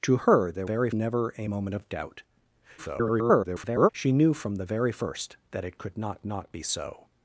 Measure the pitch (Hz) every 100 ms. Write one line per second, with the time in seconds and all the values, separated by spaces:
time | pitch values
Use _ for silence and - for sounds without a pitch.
0 | - 127 - 170 90 85 95 110 123 110
1 | 113 120 113 - 107 101 98 101 - 82
2 | 78 - _ _ _ _ _ - - 71
3 | 113 113 117 160 90 90 - 117 180 -
4 | 135 131 160 151 107 101 92 110 120 110
5 | 98 - - - _ - 90 - 117 107
6 | 107 95 104 101 - 85 - 87 71 -
7 | _ _